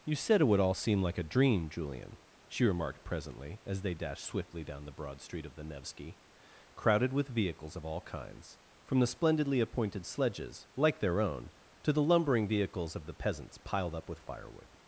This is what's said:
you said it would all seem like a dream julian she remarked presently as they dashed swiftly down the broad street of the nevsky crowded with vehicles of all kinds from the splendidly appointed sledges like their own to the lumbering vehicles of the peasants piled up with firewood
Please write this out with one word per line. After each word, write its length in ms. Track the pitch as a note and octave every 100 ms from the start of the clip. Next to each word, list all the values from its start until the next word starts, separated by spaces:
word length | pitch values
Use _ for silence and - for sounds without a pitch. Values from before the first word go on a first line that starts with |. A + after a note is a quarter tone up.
you 120 | -
said 260 | D3+ - G#3
it 60 | C3+
would 120 | G2
all 140 | F#2
seem 300 | F#2 - G2+
like 160 | F2+ F2
a 140 | D#2+
dream 360 | B2+ C3+ G2+ D#2+
julian 480 | F2 D2+ B1+ G1+ - - - -
she 180 | -
remarked 400 | A#2+ F2 D2+ -
presently 560 | - E2+ D2+ A#1+ C#2+ G2+ -
as 160 | G2
they 100 | F#2+
dashed 320 | D#2+ D#2 C#2+
swiftly 380 | - G2+ F2 E2+
down 220 | D2+ C#2+
the 120 | D2 C#2
broad 240 | D2 C#2
street 240 | - E2+
of 80 | C#2+
the 100 | D2
nevsky 600 | D#2 D2 C2+ - D2 - - - - - -
crowded 400 | - A2+ G#2+ B2+
with 140 | C3 C#3
vehicles 480 | A#2 F#2+ D#2 D#2
of 100 | E2
all 160 | D#2 D#2+
kinds 560 | - C#2+ G#1+ G#1+ - - - -
from 160 | - C3
the 80 | A#2+
splendidly 520 | - E3 D#3 C#3 C3+
appointed 480 | A2+ - G#2+ G2 F2
sledges 580 | - B2+ G2 B1+ - -
like 260 | - D#3 -
their 200 | G2 F2+
own 300 | G2+ C2+ A#1 - - -
to 100 | -
the 100 | D3
lumbering 460 | D3+ E3+ D3+ A#2+ G#2
vehicles 480 | G#2 G2 F#2 E2
of 120 | F2 D2+
the 60 |
peasants 440 | - A2 D2+ B1+ -
piled 380 | - G2 F2+
up 120 | D#2+ -
with 120 | D#2+
firewood 500 | - A1+ G#1+ G#1+ - -